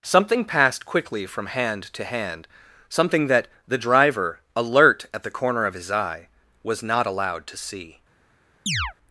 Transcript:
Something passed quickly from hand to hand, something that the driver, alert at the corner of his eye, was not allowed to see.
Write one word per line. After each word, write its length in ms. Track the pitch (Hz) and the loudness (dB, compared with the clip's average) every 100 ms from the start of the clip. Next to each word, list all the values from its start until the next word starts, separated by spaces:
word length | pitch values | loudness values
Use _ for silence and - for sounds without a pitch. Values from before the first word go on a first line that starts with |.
Something 420 | - 185 202 240 | 4 2 4 -2
passed 420 | 220 160 135 - - | 0 2 2 0 -4
quickly 400 | 131 - 110 92 | -4 -4 -10 -8
from 200 | - 98 | -8 -6
hand 360 | 131 120 104 87 | -4 -4 -6 -10
to 100 | - | -12
hand, 440 | 98 120 98 82 - - - _ _ | -8 -6 -8 -10 -16 -20 -20 _ _
something 400 | - 165 160 143 | 0 2 2 4
that 220 | 123 - _ _ | 2 2 _ _
the 100 | 123 | -4
driver, 600 | 113 127 143 113 87 - _ | 4 6 6 2 -6 -6 _
alert 520 | - 117 127 151 - - | -4 2 6 6 6 -6
at 100 | 107 | -10
the 80 | 110 | -10
corner 340 | - 127 120 | -4 -2 0
of 80 | 104 | -2
his 180 | 92 87 | -4 -4
eye, 380 | 104 95 82 87 _ _ _ | -2 -2 -8 -16 _ _ _
was 180 | 107 110 | -6 -4
not 240 | 110 117 | 0 0
allowed 400 | 110 98 95 85 - | 0 -2 -4 -4 -10
to 100 | - | -14
see. 420 | - 101 82 - _ _ _ _ _ _ - - 1077 - _ | -12 -12 -14 -20 _ _ _ _ _ _ -6 -4 -6 -10 _